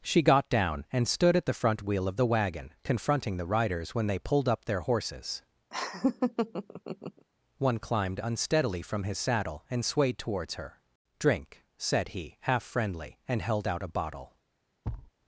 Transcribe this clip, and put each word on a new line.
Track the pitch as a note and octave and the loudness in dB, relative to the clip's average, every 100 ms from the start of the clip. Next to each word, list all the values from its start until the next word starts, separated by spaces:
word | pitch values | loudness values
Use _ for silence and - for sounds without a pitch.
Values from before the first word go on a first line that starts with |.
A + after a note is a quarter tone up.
She | - F3 | 2 4
got | D3 C#3 - | 6 6 6
down | A#2 F2+ D2 - | 4 4 0 -2
and | B2+ A#2+ | 0 0
stood | - F3 | 4 4
at | F3 | 4
the | - | 2
front | A#2+ A#2 G#2+ | 2 2 2
wheel | G2+ G2 F#2+ | 0 0 0
of | G2 | 0
the | |
wagon, | B2 A2+ G2 D#2 C2 _ | 2 4 2 -2 -12 _
confronting | - A#2+ - C#3+ A#2+ F2+ | -4 -2 0 0 0 -4
the | |
riders | E2+ G#2+ A2+ E2+ E2 | 0 0 2 -2 -2
when | A#2+ G#2+ | -2 0
they | F#2+ | -2
pulled | - C#3+ B2+ | 2 2 2
up | A2+ | -2
their | - G2 | -2 -2
horses. | G#2 A2+ - B1+ - - _ _ _ - - F#3 C4 - B3 - A3+ - - - - - - _ _ _ _ _ | 0 0 -2 -10 -10 -10 _ _ _ -8 -8 0 -2 0 -2 0 -4 -6 -10 -16 -12 -12 -12 _ _ _ _ _
One | C3+ A#2 | 0 0
climbed | - A2+ F#2+ F#2+ | 0 0 0 -2
unsteadily | A#2 A#2 - D#3 A#2 F2+ | -4 -4 0 2 2 -2
from | - G#2 | -4 -4
his | G2 - | -2 -2
saddle | - A#2 F#2 D2+ _ | 0 0 0 -6 _
and | B2 | -4
swayed | - - C3+ A#2+ | 0 2 2 0
towards | - G2 D#2+ | -4 -4 -4
her. | - D2 - _ _ _ _ | -8 -10 -14 _ _ _ _
"Drink!" | D3+ F#2+ - - _ _ | 2 2 -4 -20 _ _
said | - B2+ F#2 | -2 0 0
he, | G2 D#2+ _ | -6 -10 _
half | - B2 | 0 0
friendly, | - B2+ G#2+ E2+ D2+ - - | 0 -2 -2 -2 -8 -12 -4
and | A#2+ | -2
held | F2+ G#2+ G2+ | 0 0 0
out | F2 | -4
a | F2+ | -4
bottle. | F#2+ D#2 C#2 C2 _ _ _ _ _ - - - _ | -4 -4 -6 -14 _ _ _ _ _ -8 -8 -14 _